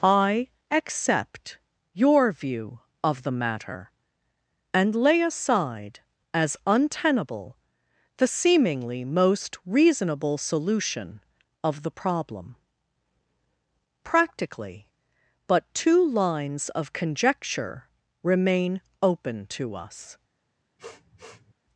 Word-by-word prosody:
I 200 +5 +4 0.2
accept 310 +1 -1 0.3
your 275 -3 +5
view 125 - -8 0.2
of 150 -5 0
the 140 - -4
matter, 120 -4 -5 0.8
and 190 +4 +3
lay 295 +8 +5
aside 165 - -1 0.3
as 160 -3 0
untenable 280 - 0 0.6
the 260 - +4
seemingly 150 - +2
most 185 +7 +1
reasonable 185 - +2
solution 155 - -2 0.4
of 150 -2 -2
the 165 - -4
problem. 125 - -5 1.5
Practically, 335 0 -1 0.6
but - - +1
two 340 +2 +5
lines 165 - -1
of 160 -3 -6
conjecture 180 - -2 0.4
remain 185 0 +1 0.2
open 125 - -1
to 120 -7 -7
us. 85 - -15
180 Hz, 85 wpm, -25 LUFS, -, 1.5 s, your